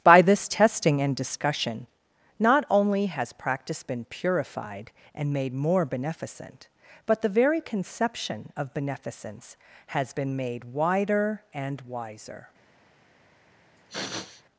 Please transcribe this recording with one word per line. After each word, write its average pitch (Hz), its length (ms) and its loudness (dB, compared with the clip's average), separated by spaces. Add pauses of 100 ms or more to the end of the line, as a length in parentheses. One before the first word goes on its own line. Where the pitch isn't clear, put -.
By 175 200 12
this 196 240 4
testing 165 520 4
and 139 160 0
discussion, 131 720 -4 (540)
not 240 320 4
only 202 340 4
has 151 280 -4
practice - 500 -6
been 120 220 -6
purified 113 840 -6 (240)
and 147 180 -4
made 135 220 -4
more 156 320 0
beneficent, - 840 -10 (380)
but 220 160 0
the 220 80 0
very 269 320 2
conception - 960 -6
of 143 160 -6
beneficence 131 840 -8 (320)
has 139 260 -4
been 135 240 -4
made 120 280 -6
wider 202 760 0 (100)
and 139 300 -6
wiser. 117 680 -12 (2000)